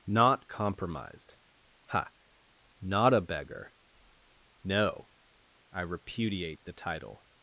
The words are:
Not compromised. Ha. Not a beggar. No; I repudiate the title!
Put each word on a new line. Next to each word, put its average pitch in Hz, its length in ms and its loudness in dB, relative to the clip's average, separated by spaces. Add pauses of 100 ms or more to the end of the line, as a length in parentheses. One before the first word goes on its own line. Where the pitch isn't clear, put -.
Not 117 400 4
compromised. - 880 -6 (520)
Ha. - 220 -4 (720)
Not 101 320 4
a 110 80 6
beggar. 78 520 -10 (880)
No; 98 460 0 (640)
I 92 80 -6
repudiate 87 840 -4
the 87 80 -12
title! 57 500 -10 (200)